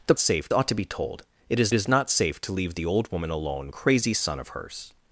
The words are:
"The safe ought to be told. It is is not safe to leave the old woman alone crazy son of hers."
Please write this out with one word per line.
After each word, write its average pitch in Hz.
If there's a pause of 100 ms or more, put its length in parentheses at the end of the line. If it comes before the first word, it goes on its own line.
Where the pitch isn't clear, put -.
"The 160
safe 82
ought 131
to 120
be 104
told. - (240)
It 117
is 113
is 107
not 131
safe 82
to -
leave 90
the 82
old 104
woman 85
alone 71
crazy 120
son 71
of -
hers." - (200)